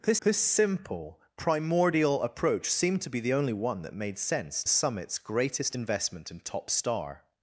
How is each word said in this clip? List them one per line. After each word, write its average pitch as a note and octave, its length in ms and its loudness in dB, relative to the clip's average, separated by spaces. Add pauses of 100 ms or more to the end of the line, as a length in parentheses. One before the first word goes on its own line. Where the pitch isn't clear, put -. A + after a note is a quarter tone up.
This A3 180 4
this - 160 4
simple, G#2+ 840 0 (160)
primordial D#3 840 4
approach - 480 0
seemed F#3 320 2
to C#3+ 80 -8
be A#2+ 120 -4
the A#2+ 100 0
only C3+ 220 2
one G#2 300 -2
that - 100 -10
made G2+ 240 -6
sense - 500 -4
Summit's A#2 500 0
greatest B2+ 600 -2
investment G#2 560 -4
and E2+ 120 -12
top - 280 -8
star. D#2+ 540 -2 (180)